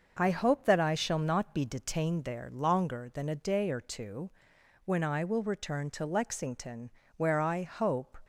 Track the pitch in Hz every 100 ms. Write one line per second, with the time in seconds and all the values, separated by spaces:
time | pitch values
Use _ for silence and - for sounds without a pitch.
0 | _ - 180 170 233 277 - 185 156 160
1 | - 160 156 175 208 165 131 143 - 170
2 | 160 170 131 120 127 123 151 185 175 120
3 | 123 143 143 156 - 196 202 123 - -
4 | 107 107 185 - _ _ _ _ - 180
5 | 160 147 175 226 208 196 - 143 143 -
6 | 151 190 233 - 139 123 131 117 120 -
7 | _ - 160 151 156 175 180 - 220 127
8 | 131 -